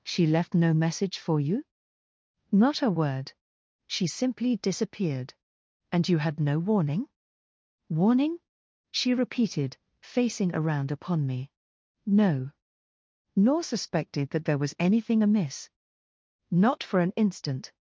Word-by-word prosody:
"She 180 -5 +1
left 165 +4 +1
no 170 -2 +4
message 165 +4 0
for 160 -3 0
you?" 180 - -1 0.9
"Not 245 +9 +5
a 270 - +3
word; 145 -6 -2 0.5
she 185 - -1
simply 245 - -1
disappeared." 185 - -3 0.6
"And 175 -1 +2
you 175 -3 +4
had 160 0 -2
no 150 0 +1
warning?" 190 - 0 0.8
"Warning?" 250 - +3 0.5
she 250 -1 +2
repeated, 220 - -1 0.2
facing 225 -7 -1
around 150 -3 -1
upon 150 0 -2
me. 130 +1 -6 0.6
"No!" 185 -11 +3 0.8
"Nor 260 +12 +4
suspected 165 - -3
that 160 -1 -3
there 150 -3 +1
was 145 +2 -3
anything 220 +5 +3
amiss?" 205 -9 +1 0.8
"Not 220 - +3
for 185 -3 +1
an 175 +3 +1
instant." 180 -11 -2
175 Hz, 120 wpm, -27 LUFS, 155-220 Hz, 0.9 s, Not